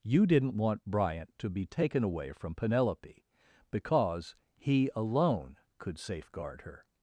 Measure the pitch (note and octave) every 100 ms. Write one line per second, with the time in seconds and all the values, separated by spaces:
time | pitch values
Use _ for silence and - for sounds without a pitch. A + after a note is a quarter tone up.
0 | G#2+ D3 G#3 D3+ C3 G#2 A2 G#2 - G#2
1 | F#2 E2 D#2+ - G#2+ F#2 F#2 - D#3 C#3+
2 | G#2+ E2 C2+ C2 - E2+ A2+ A#2+ A#2+ E2
3 | - - _ _ _ _ _ G#2+ - D#3+
4 | G2+ E2+ - - _ _ C#3 C3+ C3 A2+
5 | A2 B2+ E3+ A#2 C2 C#2 _ _ - E2
6 | - E2+ - F#2+ D2 C2 G2 E2+ _ _